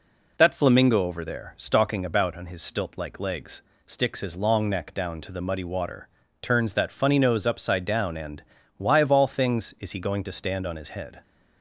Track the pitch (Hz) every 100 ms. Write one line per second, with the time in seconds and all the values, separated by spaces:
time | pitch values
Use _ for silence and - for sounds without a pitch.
0 | _ _ _ - 160 - 139 123 127 110
1 | 90 85 82 71 52 - - 113 107 101
2 | 90 101 90 90 87 85 - - 92 -
3 | 82 - 95 85 - - _ _ - -
4 | 120 - 92 87 104 113 107 95 80 -
5 | 90 82 - 92 90 95 87 92 87 -
6 | - _ _ _ - 120 113 101 90 -
7 | 139 143 131 113 120 - - 95 90 110
8 | 95 80 78 76 - _ _ _ 98 151
9 | 143 139 135 - 127 117 - - 98 95
10 | 98 101 95 - 95 95 92 80 76 101
11 | 69 - _ _ _ _